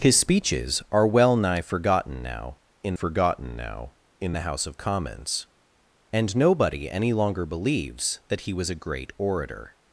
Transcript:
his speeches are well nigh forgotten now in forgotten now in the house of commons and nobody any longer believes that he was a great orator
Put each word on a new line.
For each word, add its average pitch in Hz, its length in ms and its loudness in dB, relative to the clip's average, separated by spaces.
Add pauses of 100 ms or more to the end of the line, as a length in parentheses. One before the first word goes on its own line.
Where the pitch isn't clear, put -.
his 131 160 8
speeches 76 640 2 (100)
are 107 140 6
well 120 320 6
nigh 90 240 2
forgotten 85 600 0
now 60 340 -8 (240)
in 95 140 -2
forgotten 85 640 0
now 57 360 -10 (260)
in 90 140 -2
the 82 80 -2
house 80 260 -4
of 78 100 -12
commons 80 720 -6 (640)
and 110 240 0
nobody 95 560 2
any 113 220 0
longer 101 320 0
believes 82 800 -4
that - 140 -4
he 101 120 -6
was 90 160 -2
a 90 60 -4
great 71 420 -8
orator 71 600 -6 (160)